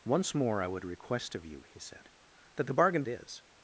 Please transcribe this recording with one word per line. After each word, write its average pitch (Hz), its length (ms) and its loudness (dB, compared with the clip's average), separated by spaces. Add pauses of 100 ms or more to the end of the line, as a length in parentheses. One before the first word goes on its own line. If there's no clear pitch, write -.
"Once 160 280 2
more 117 280 2
I 90 60 2
would 92 180 -4
request 92 500 -6
of 85 100 -6
you," 73 220 -12
he - 120 -20
said, - 300 -16 (460)
"that 135 120 -2
the 143 60 -2
bargain 160 300 6
it 131 60 -4
is." - 360 -8 (200)